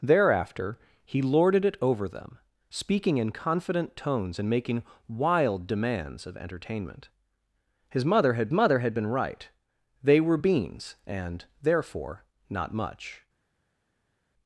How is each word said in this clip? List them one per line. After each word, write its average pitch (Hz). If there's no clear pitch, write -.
Thereafter 120
he 135
lorded 175
it 196
over 110
them, 107
speaking 190
in 110
confident 170
tones 117
and 104
making 120
wild 117
demands 101
of 92
entertainment. 92
His 131
mother 147
had 113
mother 170
had 120
been 110
right. 113
They 143
were 160
Beans 147
and, 87
therefore, 139
not 92
much. -